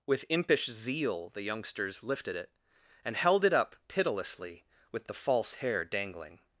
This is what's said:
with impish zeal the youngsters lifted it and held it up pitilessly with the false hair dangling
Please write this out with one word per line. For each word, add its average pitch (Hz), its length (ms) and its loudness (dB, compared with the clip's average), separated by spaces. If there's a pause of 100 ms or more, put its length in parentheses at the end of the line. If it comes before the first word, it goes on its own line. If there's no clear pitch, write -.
with 135 240 2
impish 165 380 4
zeal 110 600 -2
the 101 140 -10
youngsters 104 600 -4
lifted 113 320 -4
it 87 160 -8 (520)
and 117 120 -6
held 185 300 6
it 185 80 6
up 127 220 2 (120)
pitilessly 90 800 -4 (260)
with 113 160 -6
the 104 60 -10
false 123 420 0
hair 110 280 0
dangling 87 560 -6 (200)